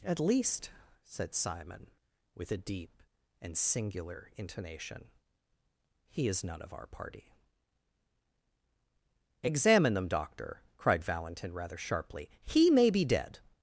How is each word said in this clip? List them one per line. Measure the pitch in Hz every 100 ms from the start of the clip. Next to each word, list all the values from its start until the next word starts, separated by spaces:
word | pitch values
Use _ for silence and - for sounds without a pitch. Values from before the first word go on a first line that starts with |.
"At | - 170
least," | 160 262 233 - - - - _
said | _ - 87
Simon, | - 101 85 80 - - _ _ _ _
with | - 87
a | 98
deep | - 95 82 _ _ _ _ _
and | 87 82
singular | - 123 107 95 85 85 - -
intonation, | 92 - 85 80 - - - _ _ _ _ _ _ _ _ _ _
"he | - 123
is | 92
none | 90 82
of | -
our | - -
party." | - - - _ _ _ _ _ _ _ _ _ _ _ _ _ _ _ _ _ _ _ _ _ _
"Examine | - 147 214 220 143
them, | 98 92
doctor," | 85 76 - - - _ _
cried | - 87
Valentin | 85 85 82 85 92
rather | 87 87 80
sharply. | - 85 - 80 76 _
"He | - 302 339
may | 269 240
be | 196
dead." | 143 87 - - - _